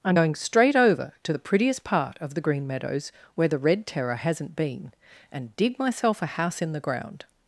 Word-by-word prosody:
I'm 185 -1 +3
going 165 -4 +4
straight 245 - +4
over 235 -7 +5
to 160 - -1
the 155 - 0
prettiest 240 - +1
part 180 -4 -1
of 150 -3 -9
the 170 - -3
Green 145 -2 -1
Meadows 135 +2 -5 0.2
where 165 0 +3
the 155 -3 -1
Red 170 +9 +2
Terror 125 -4 -3
hasn't 160 +2 -4
been 150 -6 -5 0.4
and 125 -6 -11
dig 245 +6 +1
myself 235 -5 0
a - - -1
house 170 +3 -3
in 160 - -4
the 150 - -5
ground. - - -6
165 Hz, 210 wpm, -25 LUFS, 145-205 Hz, 0.4 s, over